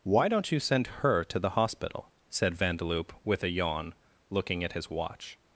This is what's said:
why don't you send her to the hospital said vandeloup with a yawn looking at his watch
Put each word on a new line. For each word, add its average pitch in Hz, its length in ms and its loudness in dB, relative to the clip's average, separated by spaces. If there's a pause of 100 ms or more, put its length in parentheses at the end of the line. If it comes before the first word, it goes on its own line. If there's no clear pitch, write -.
why 110 240 4
don't 220 240 0
you 156 80 2
send - 420 0
her 101 240 4
to - 120 -6
the 95 140 0
hospital - 600 -2 (160)
said 90 280 0
vandeloup 85 580 0 (100)
with 104 200 0
a 90 80 0
yawn 80 420 -2 (380)
looking 92 320 -2
at 87 100 -4
his 82 160 -6
watch 82 480 -8 (180)